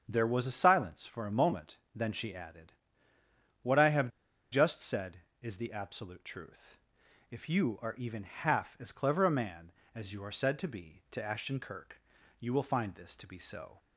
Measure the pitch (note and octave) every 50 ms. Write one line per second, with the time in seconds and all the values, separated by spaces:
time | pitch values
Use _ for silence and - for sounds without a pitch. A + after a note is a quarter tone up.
0 | _ - G#2+ A#2 A2+ A#2 B2 B2 A#2+ C3 B2+ - - F3+ F#3+ F3 A2 E2+ D2+ -
1 | - - - A#2+ A2 G#2 G#2 A#2+ D3 F3 B2 E2+ D2+ - - _ _ _ _ A2
2 | A#2 G#2+ G2+ - - A2 F#2 F2+ E2+ E2 D#2+ E2 D#2+ E2+ _ _ _ _ _ _
3 | _ _ _ _ _ _ _ _ _ _ _ _ _ B2 C3 C#3+ D3+ D#3 D3+ D3
4 | C3 A#2+ _ _ _ _ _ _ _ _ - C3+ D3+ E3+ - - - - - G#2
5 | F#2 F#2 E2 F2+ _ _ _ _ - A#2 G2+ F#2 A#2 - A2 G#2 G2+ - - -
6 | A2 F2 F2+ - _ - - G2 D#2+ - - - - - - _ _ _ _ _
7 | _ _ _ _ _ _ A#2+ A#2 - - D#3+ G3 F#3 B2 G#2 - A#2 A2+ - B2
8 | B2 A#2 A2 A2 G2+ - - - - D#3+ C#3+ A2 F#2+ - - - A#2 - - -
9 | - C3+ D3 F3+ F#3+ F#3 D#3 C3 A2+ G2 E2+ E2 E2 E2+ _ _ _ _ _ A#2
10 | G#2+ F#2+ G#2 G2+ G2 G#2 G#2 - - C3+ C#3+ D3+ - E3 A#2+ F#2+ E2+ D#2 D#2 -
11 | _ _ - B2 A2 G#2 G#2+ G#2+ - - C3+ C3 - - G2 F2+ - _ - _
12 | _ _ _ _ - - _ _ A#2 A#2 B2 C#3 C3+ - C#3 B2 A2+ G2+ E2+ F#2
13 | F2 - - - - F#2+ G2 F2 - - - E2+ - G1+ G#1 - _ _ _